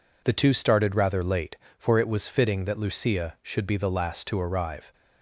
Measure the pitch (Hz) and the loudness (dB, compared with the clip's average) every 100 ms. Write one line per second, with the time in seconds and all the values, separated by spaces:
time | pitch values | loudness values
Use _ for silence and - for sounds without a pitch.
0 | _ _ - - 139 131 - 107 104 101 | _ _ -2 2 4 4 4 4 4 2
1 | 98 95 90 95 78 - - _ - 113 | 2 0 0 -2 -4 -12 -20 _ 2 2
2 | 113 107 - - 113 98 92 104 104 - | 2 -2 0 0 0 0 -4 -4 -4 -2
3 | 123 95 82 - - - 98 101 98 92 | -2 -2 -4 -10 -6 -6 -2 -2 -2 -2
4 | 85 - - 104 87 92 82 76 - _ | -2 -4 -4 -4 -2 -4 -4 -8 -16 _
5 | _ _ | _ _